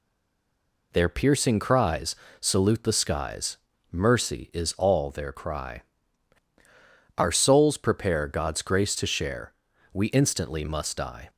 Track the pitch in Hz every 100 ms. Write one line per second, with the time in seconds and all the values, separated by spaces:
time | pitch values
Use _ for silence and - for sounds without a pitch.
0 | _ _ _ _ _ _ _ _ _ 87
1 | 87 - 131 147 - 107 - 131 101 78
2 | - - - - - 98 98 110 - 107
3 | - 80 62 50 - - _ _ _ 85
4 | 107 123 - 60 - 82 82 - 95 87
5 | 71 73 71 - 85 73 65 60 _ _
6 | _ _ _ _ _ _ _ _ _ _
7 | _ - 87 - - 139 151 - - -
8 | 101 80 73 80 80 82 - 95 101 -
9 | 98 - 78 62 57 _ _ _ _ 92
10 | 107 131 143 - 85 78 76 76 - -
11 | 65 58 76